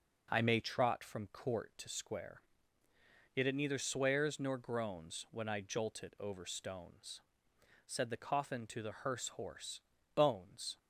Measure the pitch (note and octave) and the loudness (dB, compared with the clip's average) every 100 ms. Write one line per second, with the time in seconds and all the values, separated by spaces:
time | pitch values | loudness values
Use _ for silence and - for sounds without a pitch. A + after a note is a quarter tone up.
0 | _ _ - A2+ A#2 A2+ - - B2 - | _ _ 0 4 6 4 2 4 4 2
1 | - A2+ G2+ - - A2+ - - - - | -6 -8 -8 -6 -2 -2 -2 -14 -8 -8
2 | - - - - _ _ _ _ _ _ | -4 -6 -6 -14 _ _ _ _ _ _
3 | _ - _ - C3 C3+ D3 C#3 - C3+ | _ -20 _ 2 2 2 0 0 0 4
4 | C3+ C#3 D3+ C#3+ C3+ C3 B2 A#2 A2 F2 | 4 6 2 0 -2 -2 -2 0 0 -4
5 | D#2+ - - A2+ A2 G#2 G2 A#2+ A2 - | -8 -10 -8 -4 -2 -2 0 0 0 -4
6 | F2+ - G2+ F#2 F2 - G2+ F#2+ E2+ - | -12 -8 -6 -6 -6 -6 -6 -8 -10 -16
7 | - - _ _ _ _ - - - - | -14 -14 _ _ _ _ -20 -20 -8 -2
8 | A#2+ A#2 - C#3+ C#3 B2 A2 A#2+ G#2+ - | -2 -2 0 0 0 -6 -4 -6 -6 -4
9 | C#3 A#2+ - - F#2+ - - - _ _ | -2 -2 -4 -6 -8 -8 -12 -12 _ _
10 | _ - D3 G2+ F#2+ - - - | _ 6 6 6 -8 -10 -10 -8